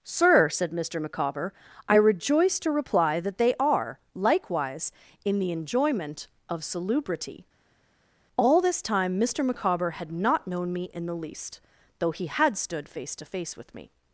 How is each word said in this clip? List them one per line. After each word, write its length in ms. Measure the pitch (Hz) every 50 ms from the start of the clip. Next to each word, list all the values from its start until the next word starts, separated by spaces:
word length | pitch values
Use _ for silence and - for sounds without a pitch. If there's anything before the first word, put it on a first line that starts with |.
| _
'Sir,' 460 | - - - 330 359 349 214 160 147
said 240 | - - 180 160 165
Mister 260 | 170 165 - - 165
Micawber, 540 | 156 151 - - 147 139 143 147 156 196 _ _ - - - - -
'I 80 | - 208
rejoice 600 | 214 214 214 208 170 - - 294 311 349 381 -
to 140 | - - 330
reply 480 | 294 294 277 - - 180 165 151 151 170
that 180 | 170 202 185
they 160 | - 233 247 254 -
are, 400 | 269 302 269 143 117 117 135 _ _ _ _
likewise, 760 | 190 190 220 302 370 - - 180 156 139 131 135 165 - - _ _ - - _ _ _
in 140 | 202 202
the 140 | 202 190 180
enjoyment 760 | 170 165 160 147 - 247 285 302 285 202 156 147 156 - - _ _ _ _ -
of 120 | 170 160
salubrity.' 800 | 160 - - 175 175 190 233 302 294 - 175 156 - - - - - _ _ _ _ _ _ _ _ _ _ _ _ _ _ _ _ _ _
All 240 | - 202 247 302 359
this 200 | 349 359 349 -
time, 380 | - - 220 190 185 185 185 190
Mister 240 | 226 247 - - 277
Micawber 480 | 254 247 - - 190 180 175 180 170
had 180 | 156 - 170 156
not 380 | 165 170 190 233 294 - -
known 240 | 185 180 180 180 180
me 180 | 180 180 180 180 -
in 120 | 175 170
the 120 | 170 170
least, 420 | 170 160 156 - - - - - - _ _ _ _ _ _ _ _
though 120 | 175 170
he 160 | 160 - 185
had 300 | 143 - - 302 294 208
stood 300 | - - - 175 156 143
face 260 | - - 151 127 - -
to 80 | - 156
face 320 | - - 185 175 - -
with 180 | - - - -
me. 160 | - 76 - _ _ _ _